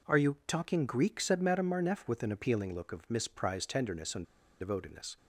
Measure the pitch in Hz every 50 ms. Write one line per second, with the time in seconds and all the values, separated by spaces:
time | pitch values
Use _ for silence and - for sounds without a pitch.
0 | _ - 151 147 143 143 143 - _ - - 160 170 - 196 170 143 120 - 120
1 | 165 214 - - - - 190 180 185 180 180 185 190 180 180 180 175 175 202 -
2 | - - 120 - - 107 104 101 - 127 117 104 98 95 87 87 85 - 92 87
3 | - _ 117 113 - - _ - - 95 95 92 - - - 135 135 107 87 80
4 | 78 - - 95 85 _ _ _ _ _ _ _ 92 95 104 92 85 76 78 78
5 | - - - _ _